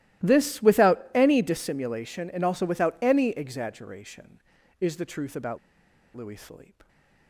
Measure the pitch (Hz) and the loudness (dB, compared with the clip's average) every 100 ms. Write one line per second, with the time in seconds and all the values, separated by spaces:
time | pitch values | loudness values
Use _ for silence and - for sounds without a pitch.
0 | _ _ 180 285 277 - 214 208 196 170 | _ _ 4 4 2 4 4 8 6 4
1 | - 247 277 277 165 165 - 139 127 113 | 0 2 4 4 2 -4 -4 -6 -4 -6
2 | 117 - 175 180 180 185 175 175 165 - | -8 -10 -8 -2 -2 -2 -4 0 -2 0
3 | 240 277 247 - 139 127 113 - 104 98 | 0 2 0 -4 -10 -8 -10 -10 -16 -16
4 | 104 - - - _ _ _ _ 175 160 | -18 -20 -20 -20 _ _ _ _ -4 -4
5 | 165 - 143 143 120 110 _ _ _ _ | -10 -8 -8 -8 -8 -10 _ _ _ _
6 | _ 120 110 104 - - - _ _ _ | _ -14 -14 -14 -18 -20 -20 _ _ _
7 | _ _ | _ _